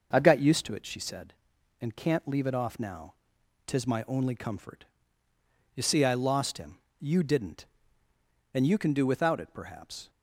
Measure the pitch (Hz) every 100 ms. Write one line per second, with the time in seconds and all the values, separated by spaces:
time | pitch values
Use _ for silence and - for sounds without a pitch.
0 | _ 135 165 147 143 165 - 104 - 98
1 | - 92 82 _ _ _ _ _ 117 -
2 | 170 165 - 139 131 127 120 - 107 87
3 | 78 _ _ _ _ _ - 135 120 113
4 | 113 131 131 120 120 101 - - - _
5 | _ _ _ _ _ _ _ - 123 160
6 | 131 123 131 139 131 - 78 - _ _
7 | 143 180 143 147 95 - - _ _ _
8 | _ _ _ _ _ 131 135 208 160 143
9 | 131 131 165 151 82 - 92 90 - -
10 | - _